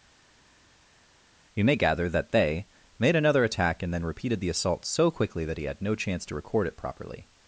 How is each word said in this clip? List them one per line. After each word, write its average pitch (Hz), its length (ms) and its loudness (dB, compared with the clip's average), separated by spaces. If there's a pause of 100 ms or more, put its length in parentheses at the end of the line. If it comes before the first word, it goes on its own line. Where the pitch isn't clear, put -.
(1500)
You 101 100 2
may 135 120 6
gather 85 320 2
that 80 240 -2
"They" 82 340 2 (320)
made 143 180 2
another 147 280 4
attack 87 380 0
and 87 100 -4
then 85 120 -2
repeated 92 360 -4
the 90 100 -2
assault 87 340 -2
so 165 260 2
quickly - 360 -4
that 80 120 -4
he 78 60 -6
had 69 160 -6
no 104 140 -2
chance 92 320 -4
to - 80 -8
record 90 340 -2
it - 100 -6
properly. - 520 -12 (180)